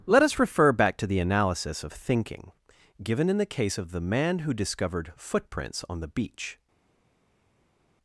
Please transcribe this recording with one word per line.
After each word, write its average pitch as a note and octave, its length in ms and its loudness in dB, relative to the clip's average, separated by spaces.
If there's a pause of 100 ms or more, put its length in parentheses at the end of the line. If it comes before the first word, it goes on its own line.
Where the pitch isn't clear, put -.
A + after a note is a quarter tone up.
Let C4 160 8
us D4+ 160 2
refer D#3+ 320 6
back G#2+ 260 2
to A2 100 -4
the F#2+ 120 2
analysis F2+ 640 0
of D2+ 100 -10
thinking - 580 -4 (520)
given A#2 280 0
in G3+ 60 0
the G#3 100 0
case G#2 320 -2
of E2+ 120 -8
the F2 100 -4
man C#3 380 0
who D3+ 140 -4
discovered F#2 640 -4
footprints - 720 -6
on E2+ 120 -6
the D#2+ 60 -8
beach. - 540 -6 (1400)